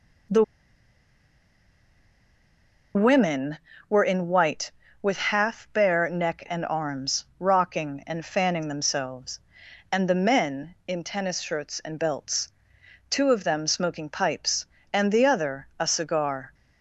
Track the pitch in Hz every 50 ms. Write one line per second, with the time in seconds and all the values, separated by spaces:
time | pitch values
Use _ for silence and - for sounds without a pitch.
0 | _ _ _ _ _ _ 196 220 220 _ _ _ _ _ _ _ _ _ _ _
1 | _ _ _ _ _ _ _ _ _ _ _ _ _ _ _ _ _ _ _ _
2 | _ _ _ _ _ _ _ _ _ _ _ _ _ _ _ _ _ _ - 202
3 | 208 240 277 277 208 165 143 135 131 147 151 - _ - - - - _ 208 208
4 | 196 - 180 185 175 170 180 185 165 156 135 - - - - - _ - - -
5 | - 202 190 - - - 214 208 208 226 220 - - - - 214 208 190 170 170
6 | 170 160 175 175 170 165 165 - - - 175 170 165 - 160 156 156 147 139 135
7 | 135 - - - - _ _ _ 180 190 190 185 180 - - 175 156 147 139 139
8 | - - 160 165 156 - - 202 185 185 175 165 156 151 143 147 143 - - 143
9 | 131 127 131 127 131 - - - _ _ _ - - - - - _ _ - 190
10 | 190 180 180 185 185 214 269 254 170 143 135 135 143 165 180 _ _ - 185 175
11 | 160 - - 202 196 185 165 - - - 170 151 147 - - - - 156 160 147
12 | 165 160 139 123 _ - - - - - _ _ _ _ _ _ - - - _
13 | _ _ - - 277 277 240 202 180 175 156 151 156 156 - - 180 175 - -
14 | 156 147 - - 196 165 135 - - - - - - _ _ _ _ _ - 202
15 | 202 208 202 226 254 285 269 190 156 143 135 139 - - _ - 165 156 - -
16 | 165 151 170 156 147 143 139 135 131 127 _ _ _ _ _ _